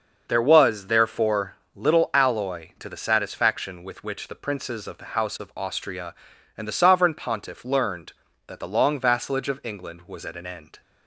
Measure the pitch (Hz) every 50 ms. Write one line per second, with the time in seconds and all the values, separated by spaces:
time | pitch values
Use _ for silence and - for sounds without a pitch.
0 | _ _ _ _ _ - 120 120 117 135 160 156 139 120 110 101 95 95 117 113
1 | 113 110 - - 110 107 107 104 98 98 - _ _ _ _ 98 110 147 160 165
2 | 165 - - 139 135 131 117 110 101 95 90 82 82 82 _ _ - 101 87 -
3 | - 113 110 107 104 98 - - 120 110 - - - 98 90 87 90 95 92 -
4 | - 107 101 - - - - _ - - 143 139 - - 120 110 101 95 87 -
5 | 104 - - 113 110 104 - - 104 95 _ - 98 92 - - - 101 92 90
6 | 90 85 - _ - - - _ _ _ _ - 107 104 - - 170 185 185 170
7 | 180 170 151 - - 127 113 104 - - 87 - - 127 135 135 123 104 90 87
8 | 82 - - _ _ _ _ _ _ - 95 - 87 90 101 113 127 143 151 131
9 | - 123 120 110 - - 135 135 127 - 135 135 - 117 107 95 92 85 85 85
10 | 87 92 95 85 87 85 82 87 90 90 90 85 78 76 - - _ _ _ _
11 | _